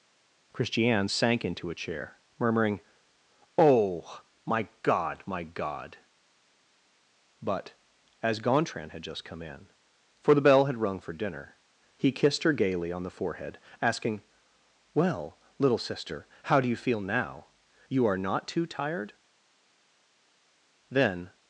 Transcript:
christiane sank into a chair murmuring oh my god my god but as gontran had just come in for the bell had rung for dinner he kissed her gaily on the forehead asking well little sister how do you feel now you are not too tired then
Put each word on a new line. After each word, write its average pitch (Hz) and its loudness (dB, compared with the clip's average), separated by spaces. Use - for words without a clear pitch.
christiane 113 2
sank 117 0
into 87 -6
a 82 -8
chair - -10
murmuring 113 2
oh 110 4
my 113 -2
god 82 0
my 92 -6
god 73 -8
but 104 -6
as 113 0
gontran 120 0
had 82 -12
just 78 -12
come 85 -14
in 78 -16
for 151 6
the 143 6
bell 139 8
had 135 -4
rung 98 -2
for - -12
dinner 80 -8
he 135 2
kissed 143 0
her 165 4
gaily 92 0
on 90 -6
the 90 -8
forehead 80 -8
asking 113 -2
well 127 -2
little 123 2
sister - -10
how 147 4
do 127 0
you 117 0
feel 113 -2
now 92 -4
you 131 2
are 95 2
not 95 -4
too 170 -2
tired 165 -6
then 98 0